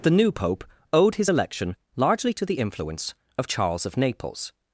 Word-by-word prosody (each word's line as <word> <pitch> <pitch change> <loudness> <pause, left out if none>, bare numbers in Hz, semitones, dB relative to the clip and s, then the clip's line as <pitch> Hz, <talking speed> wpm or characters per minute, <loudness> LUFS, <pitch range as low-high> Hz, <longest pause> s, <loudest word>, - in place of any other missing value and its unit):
The 165 - +6
new 210 +5 +6
Pope 90 - -3 0.3
owed 200 +7 +6
his 210 -2 +2
election 100 - 0 0.2
largely 230 +3 +3
to 200 - -3
the 195 -1 -1
influence 90 - -4 0.2
of - - -1
Charles 85 +1 -1
of - - -6
Naples. 130 -2 -2
155 Hz, 175 wpm, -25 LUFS, -, 0.3 s, The